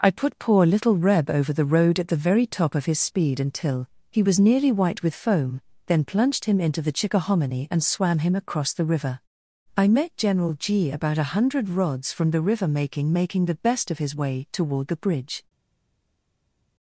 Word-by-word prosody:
I 195 - +8
put 280 +10 -3
poor 200 -6 +5
little 210 +6 +3
"Reb" 175 -4 +2
over 145 0 0
the 145 -1 0
road 170 +3 +4
at 175 - -3
the 170 - 0
very 185 +10 +2
top 165 -9 -2
of 145 -3 -2
his 160 -2 0
speed 150 -6 0
until 135 -2 -3 0.2
he 215 - +2
was 195 -1 +3
nearly 255 +6 +5
white 190 -5 0
with 165 -3 -1
foam, 140 - -1 0.3
then 160 -5 +2
plunged 235 - 0
him 205 -2 +3
into 165 -3 -1
the 155 -1 -2
Chickahominy 160 -7 -1
and 165 -3 0
swam 175 -2 +1
him 175 +4 +1
across 155 -7 -2
the 170 - -2
river. 140 -6 -2 0.6
I 195 0 +4
met 290 +10 +2
General 185 -7 0
G 190 +1 -1
about 150 +2 -3
a 150 +3 -2
hundred 255 0 +1
rods 165 -8 -2
from 165 -2 0
the 165 0 0
river 200 +3 0
making 145 0 -2
making 180 +1 0
the 170 -3 -3
best 235 -3 0
of 165 - -4
his 145 -2 -4
way 135 -1 -4
toward 140 -6 -3
the 170 - -2
bridge. 155 -6 -4
170 Hz, 195 wpm, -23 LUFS, 150-195 Hz, 0.6 s, I